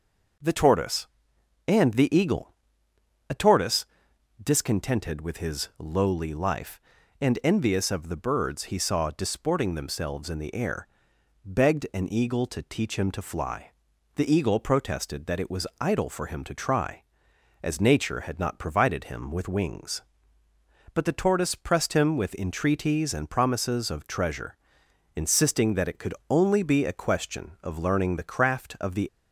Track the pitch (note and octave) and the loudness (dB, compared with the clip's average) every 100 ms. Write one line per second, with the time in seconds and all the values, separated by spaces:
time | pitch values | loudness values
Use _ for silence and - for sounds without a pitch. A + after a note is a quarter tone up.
0 | _ _ _ _ D3 - D3 G2 A#1 - | _ _ _ _ -4 4 6 6 2 -6
1 | - _ _ _ _ _ - G#3+ C#3 A2 | -8 _ _ _ _ _ 2 4 4 4
2 | C#3+ E3+ F#3 F2+ - _ _ _ _ _ | 4 4 2 -2 -4 _ _ _ _ _
3 | _ _ _ - G#3 E3+ F2+ - - _ | _ _ _ 2 6 6 4 -2 -6 _
4 | _ _ _ _ A2 D3 - G2+ - A#2+ | _ _ _ _ 0 0 2 0 2 -2
5 | - D2+ D#2+ D#2+ E2 C#2+ - _ D#2+ F2 | -2 -6 -6 -4 -6 -4 -8 _ -4 2
6 | G2 F2 D#2+ D2+ F#2+ C2+ - - _ _ | 2 2 -2 -2 -2 -2 -8 -18 _ _
7 | _ _ C3+ A#2+ D3 G#3 A#2+ F#2 - F#2 | _ _ 0 2 2 2 2 2 0 -4
8 | E2 D#2+ A#2+ C#3 C#2 D2 - F#2+ - F2 | -4 -6 -2 0 -2 -4 -8 -4 -2 0
9 | D#2 D2 F#2 - D3+ F3 G#2+ D#2+ C#2 - | -2 -4 -6 -4 -2 0 -2 -4 -6 -6
10 | D2+ C#2+ D2+ D#2 D2+ - A2 - - _ | -6 -6 -8 -6 -6 -4 -4 -6 -12 _
11 | _ _ _ _ G2+ F#2+ C#3 D#3 - F#2+ | _ _ _ _ -4 4 4 4 -4 -4
12 | F#2 A2 A#2+ A#2+ B2 - - - A2 - | -2 0 0 0 -2 -6 -8 -6 -4 0
13 | G2 - - E2 C2 A#1 - _ _ _ | -2 -2 -8 -6 -4 -6 -12 _ _ _
14 | _ - D3 D#3 B2 G#2 - C#3 - C#2+ | _ -2 4 4 4 0 2 0 2 -6
15 | - D2 E2 F2 F#2 F#2 - _ D#3+ G#3+ | -6 -8 -4 -4 -2 -4 -6 _ -2 0
16 | C#2 - D2+ D2+ C2+ - - C3 D2 - | -2 -6 -8 -8 -10 -8 -2 -2 -2 -8
17 | _ _ _ _ _ _ E2+ D#2+ A2 C#3 | _ _ _ _ _ _ -6 2 4 4
18 | - B1 - D#2+ E2+ - - G2 B2 C#2+ | 2 -6 -8 -4 -4 -4 -2 2 2 0
19 | - A#1+ C2 E2+ F#2 F#2+ E2+ G1+ - - | -8 -10 -6 -6 -4 -4 -4 -6 -10 -12
20 | _ _ _ _ _ _ _ _ - - | _ _ _ _ _ _ _ _ -4 -2
21 | D#3+ - F#3 F#3 F3 - - E3+ - D#3 | -2 0 2 2 0 -4 0 0 2 4
22 | D3+ D#3 F#2 - F#2+ - D3 D3 D3+ D3+ | 4 2 -2 -2 -4 0 0 0 0 0
23 | D3+ D#2 D2+ - B2+ B2 - A#2+ A2+ D#2 | 0 -4 -2 0 0 0 -2 -2 -2 -6
24 | - - F2 D2 A#1 - _ _ _ _ | -6 -2 -2 -2 -12 -16 _ _ _ _
25 | _ - D#2+ - D3+ - A2 F#2+ F2 - | _ -6 0 2 2 2 2 2 -2 -4
26 | F#2+ - _ D3 F#3+ G#3 E3 C#3+ C3 - | -8 -8 _ 4 4 2 2 2 2 -4
27 | - F#2 - - D#2+ - - D#2+ F2+ G2 | 0 0 -2 -10 -12 -10 -8 -2 2 2
28 | F#2 E2+ - - B2+ C3 - - G2 F#2 | 2 0 -4 0 0 0 -8 -8 -4 -2
29 | G2 _ _ | -4 _ _